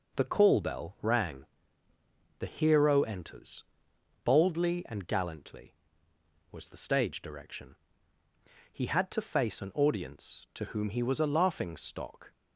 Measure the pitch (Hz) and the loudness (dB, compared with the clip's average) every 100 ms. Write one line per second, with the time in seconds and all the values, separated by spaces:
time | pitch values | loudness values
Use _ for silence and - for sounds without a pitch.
0 | _ - 131 - 202 123 82 65 85 - | _ -4 -2 4 6 6 2 -4 -8 -4
1 | 107 117 87 67 69 _ _ _ _ _ | 0 0 0 -8 -16 _ _ _ _ _
2 | _ _ _ _ 104 - 156 151 147 143 | _ _ _ _ -10 0 4 6 6 4
3 | 139 98 82 58 - - _ _ _ _ | 2 -4 -8 -12 -14 -14 _ _ _ _
4 | _ _ - 143 180 160 175 175 - 107 | _ _ 4 6 6 2 0 -2 -4 -8
5 | 87 101 90 80 - 62 58 _ _ _ | 0 0 0 -4 -12 -18 -18 _ _ _
6 | _ _ _ _ _ 82 - - - 139 | _ _ _ _ _ -12 -10 -8 0 0
7 | 104 - 80 73 71 - 67 - _ _ | 0 -4 -10 -12 -12 -14 -14 -20 _ _
8 | _ _ _ _ _ - - - 127 156 | _ _ _ _ _ -20 -20 -6 0 0
9 | 190 - - 147 117 - 98 147 147 113 | 0 -4 -2 0 0 -2 -6 2 2 2
10 | 69 71 - - - - 104 107 104 113 | -6 -4 -4 -4 -12 -8 -4 -2 -2 -2
11 | 120 131 151 151 180 - 90 80 - - | -2 0 0 2 0 0 -6 -6 -10 -8
12 | 65 - - _ _ | -10 -12 -20 _ _